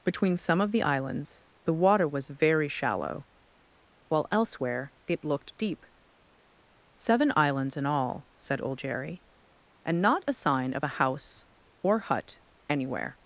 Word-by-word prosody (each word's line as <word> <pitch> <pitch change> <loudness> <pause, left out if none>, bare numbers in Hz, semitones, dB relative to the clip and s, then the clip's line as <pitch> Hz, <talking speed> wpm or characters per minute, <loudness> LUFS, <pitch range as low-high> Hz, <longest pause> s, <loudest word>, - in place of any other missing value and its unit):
Between 180 0 +1
some 175 0 +2
of 205 0 +1
the 230 0 +3
islands 135 +1 -2 0.2
the 165 - +3
water 185 +2 +6
was 140 -2 -5
very 155 +1 +3
shallow, 145 - -3 0.8
while 155 -1 +1
elsewhere 135 - -1
it 170 - -2
looked 145 -2 -4
deep. 220 - -4 1.1
"Seven 255 +5 +3
islands 135 -2 +3
in 140 - -2
all," 140 -2 -1
said 140 - -3
old 135 -1 -4
Jerry. 135 +6 -6 0.6
"And 165 +2 0
not 245 - +4
a 285 - +2
sign 130 - 0
of 135 +3 -2
a 150 - -3
house 130 +2 -1 0.4
or 205 +4 +4
hut - - -3 0.3
anywhere." 135 -3 -2
150 Hz, 145 wpm, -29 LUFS, 135-185 Hz, 1.1 s, water